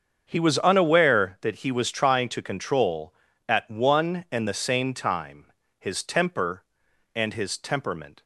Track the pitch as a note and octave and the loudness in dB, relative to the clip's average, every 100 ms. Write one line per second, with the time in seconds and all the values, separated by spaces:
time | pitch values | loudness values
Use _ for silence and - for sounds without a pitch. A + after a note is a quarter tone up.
0 | _ _ _ F3 E3 - F3+ F#3+ E3 E3+ | _ _ _ 0 2 4 4 4 6 6
1 | D#3 A2+ F#2 - A2+ F#2+ C#3 B2 A#2 - | 6 4 2 -2 -6 -4 -4 -2 -2 0
2 | C#3 C3 B2 - - F#2+ - C#3 G#2 D#2+ | 2 2 -2 -6 -8 -8 -2 0 0 -2
3 | D#2 _ _ _ - A2 - A2 B2+ D3 | -10 _ _ _ -2 -2 -2 0 2 2
4 | E3 F3+ - A#2+ G#2+ G2 - B2+ C3 B2+ | 0 -6 -6 -4 -4 -4 -2 -2 -2 -4
5 | A#2 F2 D2 C#2+ D2+ _ _ _ G#2 F2+ | -4 -4 -8 -18 _ _ _ _ -8 -6
6 | - E3 F3+ - F2 F2+ _ _ _ _ | -2 -2 -2 -2 -4 -6 _ _ _ _
7 | _ A2+ A2 A2 G2 - - C#3+ A2 E2+ | _ -6 -4 -4 -8 -8 -6 -6 -4 -10
8 | D2 _ | -12 _